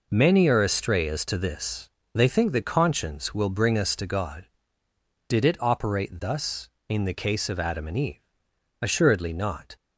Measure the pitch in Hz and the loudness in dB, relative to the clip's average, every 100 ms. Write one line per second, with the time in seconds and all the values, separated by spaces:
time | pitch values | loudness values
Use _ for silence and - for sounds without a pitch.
0 | _ 104 151 190 175 117 101 - - 98 | _ 2 6 6 6 4 4 0 0 0
1 | 76 78 - 95 90 80 - - - _ | 0 -4 -2 -2 -2 -4 -8 -8 -14 _
2 | _ 107 127 - 233 123 - - 170 - | _ 2 2 4 2 0 0 0 2 0
3 | 80 73 - 104 101 95 113 110 95 - | -6 -8 -8 -2 -2 2 2 2 0 -4
4 | 95 98 82 73 - _ _ _ _ _ | -4 -4 -4 -10 -18 _ _ _ _ _
5 | _ _ _ 117 135 170 120 120 107 101 | _ _ _ 2 2 2 0 0 0 -2
6 | 98 90 98 147 - - - _ _ 107 | -4 -6 -6 -4 -6 -8 -14 _ _ -2
7 | 98 87 104 104 - 90 85 80 78 101 | -2 -2 -4 -2 -4 -4 -4 -4 -4 -4
8 | 135 - _ _ _ _ _ _ 113 - | -4 -8 _ _ _ _ _ _ -4 2
9 | 160 98 82 82 104 71 - - _ | 4 4 0 -4 -4 -6 -12 -20 _